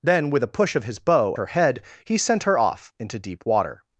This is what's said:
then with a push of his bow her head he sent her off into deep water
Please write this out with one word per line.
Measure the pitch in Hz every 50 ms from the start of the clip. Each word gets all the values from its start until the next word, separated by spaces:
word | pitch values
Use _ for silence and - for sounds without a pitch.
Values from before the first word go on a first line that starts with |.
| -
then | 160 180 170 147 147
with | 143 139
a | 120
push | 110 - - 208 165 -
of | 147 101
his | 120 107
bow | - _ 170 170 143 110 98 80
her | - 101
head | - - 175 170 143 123 117 - - - - _
he | - 220
sent | 214 - - 233 208 -
her | 202 196
off | 131 110 - - - - - _ _
into | 113 104 - 110
deep | 101 98 87 - -
water | 113 110 104 92 76 60 - _ _ _